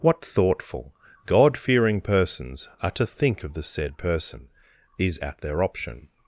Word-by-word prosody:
"What 165 0 +3
thoughtful, 95 -2 -1 0.3
God 145 -3 +6
fearing 115 -6 +3
persons 90 -10 0
are - - -1
to - - 0
think 130 -8 -1
of 75 - -9
the 80 -1 -7
said 75 -1 -3
person, 85 -3 -3 0.5
is 90 -3 -1
at - - -9
their 75 0 -3
option. - - -5
95 Hz, 155 wpm, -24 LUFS, 75-115 Hz, 0.5 s, God